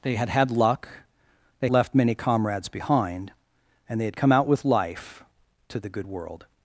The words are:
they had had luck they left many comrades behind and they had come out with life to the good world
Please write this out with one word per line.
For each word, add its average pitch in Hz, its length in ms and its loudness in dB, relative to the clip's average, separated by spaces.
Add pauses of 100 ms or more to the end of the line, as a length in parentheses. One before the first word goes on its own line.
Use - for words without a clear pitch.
they 127 140 -4
had 113 140 -2
had 135 220 2
luck 117 360 2 (720)
they 127 120 -2
left 127 240 2
many 117 200 4
comrades 107 540 0
behind 98 640 -2 (560)
and 113 100 -4
they 113 60 -2
had 107 120 -6
come 135 140 4
out 135 160 4
with 143 180 0
life 98 580 -2 (460)
to 117 100 -8
the 95 100 -10
good 98 180 -8
world 82 400 -12 (180)